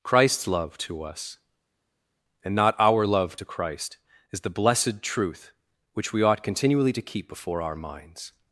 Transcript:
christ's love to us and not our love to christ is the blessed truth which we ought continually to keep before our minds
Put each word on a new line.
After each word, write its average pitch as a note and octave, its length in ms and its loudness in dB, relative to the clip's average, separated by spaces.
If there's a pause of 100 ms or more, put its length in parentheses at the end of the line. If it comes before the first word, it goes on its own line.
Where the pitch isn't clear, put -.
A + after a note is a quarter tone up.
christ's B2+ 440 4
love E2+ 320 -2
to D#2+ 240 -8
us - 340 -12 (1080)
and G2 100 -4
not G#2+ 240 4
our A2 280 6
love G2 320 2
to - 80 -12
christ - 540 -8 (340)
is G2+ 80 -10
the G2 100 -6
blessed G#2+ 520 2
truth - 500 -4 (420)
which - 180 -6
we G#2+ 100 2
ought G#2+ 200 4
continually C3+ 500 2
to A2+ 100 -4
keep - 260 -8
before E2+ 340 -6
our D#2+ 140 -6
minds D#2 560 -14 (200)